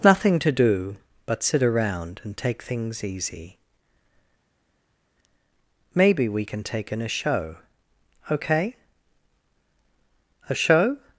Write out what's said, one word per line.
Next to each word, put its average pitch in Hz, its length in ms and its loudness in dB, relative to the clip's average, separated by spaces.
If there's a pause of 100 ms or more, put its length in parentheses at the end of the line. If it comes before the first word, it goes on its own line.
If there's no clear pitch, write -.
Nothing 190 360 6
to 151 120 2
do 101 460 2 (300)
but - 160 -4
sit 143 180 0
around 101 600 0
and 104 120 -10
take - 280 -4
things 113 400 -6
easy. 92 560 -10 (2250)
Maybe 175 340 4
we 107 160 -2
can 107 220 -8
take 110 260 -6
in 113 120 -4
a 113 60 -6
show. 87 480 -4 (760)
Okay?" 160 440 -2 (1700)
"A 135 60 -4
show? 196 460 2 (180)